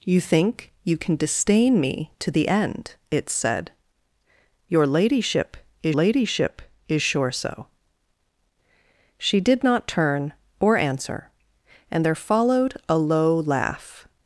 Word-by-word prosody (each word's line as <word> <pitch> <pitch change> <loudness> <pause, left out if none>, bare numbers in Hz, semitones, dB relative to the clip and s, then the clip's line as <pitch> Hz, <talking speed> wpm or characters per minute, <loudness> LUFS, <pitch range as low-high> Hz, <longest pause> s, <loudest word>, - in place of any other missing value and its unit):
"You 180 -1 +3
think 180 +7 0
you 170 -5 0
can 165 +1 -1
disdain 210 - +3
me 150 +2 -3
to - - -3
the 155 -2 +1
end," 200 +4 -2 0.2
it - - -2
said. - - -1 1.0
"Your 155 -3 +3
ladyship 210 - +1 0.3
is 160 -2 0
ladyship 210 - +1 0.3
is 155 -1 0
sure 135 -3 +1
so?" 125 - -6 1.5
She 200 - +2
did 255 +6 +3
not 245 -3 +2
turn 145 -2 -1 0.3
or 220 +3 +5
answer, 135 -5 -3 0.6
and 165 -1 0
there 160 0 +2
followed 245 +8 +1
a 160 0 +3
low 160 +1 +2
laugh. 140 -5 -4
165 Hz, 125 wpm, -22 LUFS, 155-215 Hz, 1.5 s, or